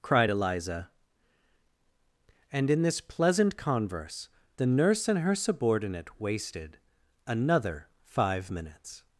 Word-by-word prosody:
cried 115 -3 +5
Eliza. 90 -3 -2 1.6
And 140 +1 +1
in 155 +2 +4
this 165 -1 +1
pleasant 185 +4 +2
converse, 100 - -4 0.3
the 130 - 0
nurse 195 - +4
and 200 -5 +3
her 195 +4 +2
subordinate 110 - -1
wasted 100 -7 -6 0.5
another 120 - 0
five 95 0 -1
minutes. 80 -2 -11
115 Hz, 105 wpm, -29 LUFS, -, 1.6 s, cried